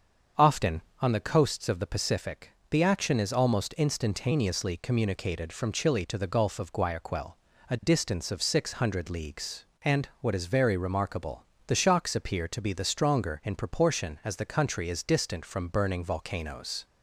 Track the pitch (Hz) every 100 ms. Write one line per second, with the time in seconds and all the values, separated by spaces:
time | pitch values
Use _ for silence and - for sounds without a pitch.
0 | _ _ _ - 147 - 95 80 - _
1 | 127 110 - 160 135 - - 90 98 101
2 | - 101 - - - _ _ 151 175 196
3 | - 127 101 127 127 104 - - 147 -
4 | 113 95 123 156 101 85 101 87 - 120
5 | 104 92 101 82 82 - 117 - 160 117
6 | 85 101 92 120 104 - 90 - 87 82
7 | - 82 - - _ _ - 123 - 165
8 | - 90 - 101 - 160 - - 120 92
9 | 87 87 76 - - - - _ 147 143
10 | 135 _ 123 98 87 131 127 92 92 95
11 | 101 90 80 62 _ _ - 123 190 180
12 | - 117 - 90 82 - 101 92 92 -
13 | 151 139 85 76 107 92 - - 165 -
14 | 85 76 107 95 107 - 139 - 85 87
15 | - 160 - 87 - 95 87 104 101 90
16 | 85 82 - 90 78 65 - - - _